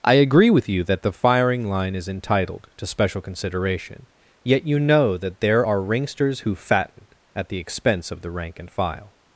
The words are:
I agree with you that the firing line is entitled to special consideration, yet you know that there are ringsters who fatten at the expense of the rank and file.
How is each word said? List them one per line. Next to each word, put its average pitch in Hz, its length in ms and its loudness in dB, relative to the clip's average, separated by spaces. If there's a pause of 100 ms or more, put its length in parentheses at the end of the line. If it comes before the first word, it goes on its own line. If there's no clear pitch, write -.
I 123 120 4
agree 143 340 6
with 170 180 4
you 92 180 0
that 92 180 0
the 98 100 0
firing 123 560 0
line 95 240 -2
is 92 160 -6
entitled 95 680 -2
to 98 100 -8
special 98 340 -2
consideration, 92 880 -6 (360)
yet 131 200 2
you 147 160 0
know 147 360 4
that 92 260 -6
there 113 260 2
are 104 140 0
ringsters 131 600 -2
who 104 140 -4
fatten - 540 -2 (260)
at 98 140 -8
the 98 80 -8
expense 90 560 -4
of 85 80 -12
the 87 100 -10
rank 85 300 -10
and 87 100 -18
file. 92 480 -6 (180)